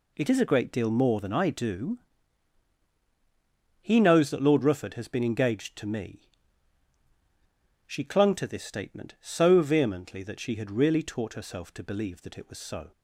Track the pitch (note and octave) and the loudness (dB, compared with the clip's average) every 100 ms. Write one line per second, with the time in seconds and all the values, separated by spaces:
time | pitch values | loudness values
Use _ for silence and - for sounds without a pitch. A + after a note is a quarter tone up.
0 | _ - D3+ C4 A#3 C3+ A#2+ B2+ A2+ A2+ | _ -6 0 0 4 2 2 -2 0 2
1 | C3 G#2+ G2 B2 F#3+ - A#2+ F#2 D3+ A#3+ | 2 0 -2 -2 -2 -2 -6 -4 -6 -8
2 | _ _ _ _ _ _ _ _ _ _ | _ _ _ _ _ _ _ _ _ _
3 | _ _ _ _ _ _ _ _ - A#3 | _ _ _ _ _ _ _ _ 2 4
4 | G3 E3 C#3+ C3+ C#3 C#3+ C3 D3 G2+ - | 8 6 4 2 4 4 4 0 -6 -10
5 | A2+ B2+ A#2+ A2+ B2+ G#2+ - - G#2 G#2+ | -6 -2 -2 2 0 0 -10 -10 -6 -6
6 | F2+ - _ _ _ _ _ _ _ _ | -8 -16 _ _ _ _ _ _ _ _
7 | _ _ _ _ _ _ _ _ _ - | _ _ _ _ _ _ _ _ _ -10
8 | B2 F#3+ G3+ F#3+ - G2 - G#2+ - - | -2 4 4 2 -6 -10 -10 -10 -10 -12
9 | - _ - - E3+ F#3 C#3+ D#3 A#2+ F#2 | -16 _ -14 2 6 6 6 2 2 -2
10 | F2+ F#2+ G2 G2 - A2 G#2 G#2+ D3+ D#3+ | -10 -12 -12 -10 -8 -6 -6 0 2 0
11 | D#3+ - A2+ - - F#2+ E2+ - F#2+ G2+ | -4 -8 -8 -8 -10 -12 -12 -14 -8 -6
12 | G#2+ F2 - - - - - F2+ D#2 _ | -6 -8 -16 -16 -16 -16 -12 -12 -12 _